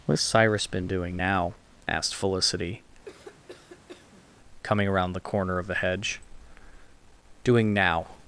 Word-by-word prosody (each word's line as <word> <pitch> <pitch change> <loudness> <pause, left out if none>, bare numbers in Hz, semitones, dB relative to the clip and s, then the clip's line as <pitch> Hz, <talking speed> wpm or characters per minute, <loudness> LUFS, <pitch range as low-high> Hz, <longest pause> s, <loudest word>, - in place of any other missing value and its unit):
"What - - +1
has - - +2
Cyrus 110 -2 +4
been 90 0 -5
doing 90 -1 -4
now?" 90 -1 0 0.3
asked - - 0
Felicity, 95 -2 0 1.8
coming 100 -2 +1
around 90 -2 0
the 95 - -6
corner 95 -2 -3
of 90 - -4
the 90 - -5
hedge. 95 +5 -2 1.2
"Doing 115 -4 +4
NOW! 90 -4 +2
95 Hz, 125 wpm, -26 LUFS, 90-100 Hz, 1.8 s, Cyrus